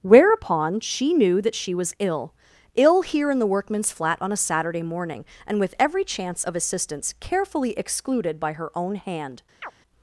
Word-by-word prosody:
Whereupon 205 - +7
she 265 +7 0
knew 200 - +4
that 225 +1 -1
she 190 -5 -3
was 180 -1 -2
ill, 165 -6 -3 0.4
ill 325 +9 +7
here 295 -3 -1
in 275 - +2
the 230 - +2
workman's 210 +2 0
flat 165 +1 -1
on 190 +2 -4
a 210 - -2
Saturday 170 -1 0
morning 165 -2 -7 0.2
and 210 +1 -2
with 190 -2 -1
every 310 +9 +2
chance 185 - -4
of 180 0 -5
assistance 165 -4 -2
carefully 355 - -2
excluded 205 - -3
by 155 -1 -3
her 160 0 -9
own 180 +4 -3
hand. 155 - -9
195 Hz, 175 wpm, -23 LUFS, 170-255 Hz, 0.4 s, Whereupon